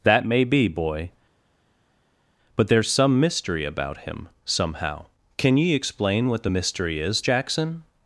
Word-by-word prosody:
"That - - +5
may 120 +3 +3
be, 130 -2 +3
boy, 80 -1 -5 1.4
but 115 - +2
there's 110 -1 +4
some 135 +2 +4
mystery 120 - 0
about 75 - -7
him, - - -11 0.2
somehow." - - -3 0.3
"Can 135 0 +3
ye 165 +2 +3
explain 110 -3 0
what 115 -2 -2
the 95 - -1
mystery 90 -3 -2
is, 105 +6 -1
Jackson?" 160 +6 -1
115 Hz, 140 wpm, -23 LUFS, 95-135 Hz, 1.4 s, That